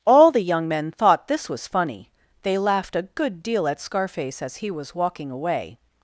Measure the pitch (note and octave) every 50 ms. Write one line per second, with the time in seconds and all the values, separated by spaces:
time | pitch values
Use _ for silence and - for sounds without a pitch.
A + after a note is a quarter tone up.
0 | _ A3+ B3 C#4+ D#4+ E4 C4+ A#3 F#3 F3 E3+ E3 E3 D#3+ D#3 D3+ D3+ D#3+ - -
1 | A3+ G3 E3+ - _ - - - - - C#3 A#2+ - - - F#3 F3 D3+ A2+ F#2+
2 | - _ _ _ _ _ _ _ _ G3 F#3+ G3 G3 G#3 G3 G3 F#3 - - E3+
3 | F3+ F#3+ _ - D#4 C4 F#3+ E3 E3 A3 A#3 G#3 E3 C#3+ C#3+ - - - - G3
4 | F#3+ F#3 - F3+ C#3+ C3 C3 - D3 C3 - - G#3+ G#3 F3+ D3+ C#3+ - - F3
5 | F3 F3+ F3 - D3+ C#3 B2+ C3 D3+ F3 E3 B2+ F2+ D#2+ A2+ _ _ _ _ _